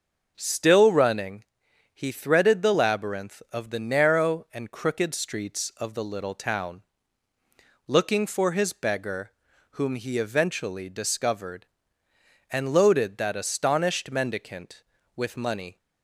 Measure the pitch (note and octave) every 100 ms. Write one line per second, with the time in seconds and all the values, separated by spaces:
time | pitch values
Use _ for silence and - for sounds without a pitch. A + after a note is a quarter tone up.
0 | _ _ _ - - - D#3+ F#3 A3 D#3+
1 | B2 G#2+ F#2+ G2+ _ _ _ _ _ _
2 | C3+ - C#3 D#3+ F#3+ G#3+ G#3+ F#3+ A2+ G#2+
3 | G#2 G2+ G2 - - A#2 A2+ A2+ A2+ C3+
4 | D3+ D#3+ D#3+ D#3+ - A#2+ A2+ - D#3+ -
5 | C3+ - - A2 G2+ - - _ A2+ A2+
6 | G#2+ G2+ G2 G2 A#2+ G#2+ F2+ F2+ _ _
7 | _ _ _ _ _ _ _ _ - D3+
8 | F3+ G#3 G#3 - F#3 F3 G3+ - A2+ G2+
9 | G2+ F#2+ G2 _ _ _ _ - C#3 B2+
10 | B2 A#2+ G#2+ C3 F3 - A2 F#2 F#2+ G2
11 | G#2 - A#2+ G#2+ F#2+ F2+ _ _ _ _
12 | _ _ _ _ _ C3 C3+ D3+ G#3 D#3
13 | G#2 G2+ G#2+ G2+ - - C3+ D3+ F3 F3
14 | - C3+ B2+ G#2+ - F#2 F2 - _ _
15 | _ - A#2+ - A#2+ G#2 F2+ _ _ _